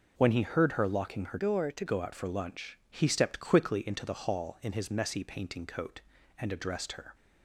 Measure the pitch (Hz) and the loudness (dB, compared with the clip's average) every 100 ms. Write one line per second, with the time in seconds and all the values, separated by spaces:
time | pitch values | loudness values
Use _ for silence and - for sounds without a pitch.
0 | _ - 123 120 107 - 160 - 101 98 | _ 6 6 6 2 4 4 4 2 0
1 | 92 - 92 92 202 202 151 - 196 98 | -2 -6 -6 -2 0 0 -2 -4 -2 -2
2 | 87 - 95 95 87 - - - _ - | -2 -6 -4 -2 -4 -8 -14 -16 _ 0
3 | 156 - 123 - - 170 - 104 - 101 | 2 4 2 0 6 6 6 -4 -4 -6
4 | 101 98 - 95 82 - 110 98 98 107 | -6 -4 -2 -2 -2 -6 -6 -4 -2 -2
5 | 110 104 92 - 95 87 82 - 85 - | -2 -4 -6 -8 -6 -6 -6 -6 -8 -12
6 | - - _ - 110 92 92 90 - - | -20 -20 _ -6 -4 -2 -4 -4 -6 -10
7 | - - _ _ | -14 -20 _ _